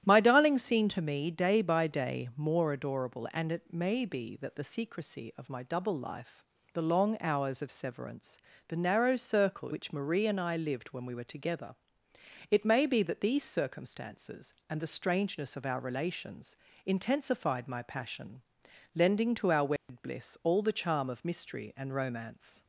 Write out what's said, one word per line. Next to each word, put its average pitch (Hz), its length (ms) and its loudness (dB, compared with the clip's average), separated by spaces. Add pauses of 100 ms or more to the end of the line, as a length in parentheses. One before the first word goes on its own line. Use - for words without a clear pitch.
My 202 160 8
darling 269 380 8
seemed 220 340 2
to 185 100 -2
me, 147 280 -2
day 185 320 2
by 165 240 2
day, 127 500 -2
more 156 380 2
adorable, 131 600 -4
and 160 180 -2
it 165 200 -6
may 190 340 -2
be 117 320 -6
that - 180 -10
the 147 80 -6
secrecy - 760 -8
of 127 120 -14
my 127 120 -8
double 180 340 -2
life, 120 480 -10 (300)
the 170 80 -2
long 185 400 4
hours 139 400 0
of 135 100 -6
severance, 120 680 -10 (300)
the 165 60 -6
narrow 208 400 4
circle 202 540 2
which - 240 -6
Marie 160 320 2
and 202 160 0
I 170 160 0
lived 151 380 -2
when 123 100 -6
we 123 100 -6
were 120 100 -6
together 160 500 -6 (760)
it 208 140 4
may 240 220 6
be 247 160 4
that 165 180 0
these 254 220 2
circumstances, - 1120 -6 (160)
and 156 100 -4
the 160 60 -2
strangeness 185 680 -2
of 135 100 -6
our 127 120 -2
relations, 127 800 -6 (300)
intensified 190 840 0
my 123 140 -6
passion, 127 580 -10 (540)
lending 208 400 4
to 185 180 2
our 147 120 4
wedded 139 360 -4
bliss 127 420 -10
all 180 200 4
the 208 100 2
charm 147 380 0
of 120 140 -10
mystery 123 520 -6
and 135 180 -6
romance. 120 720 -6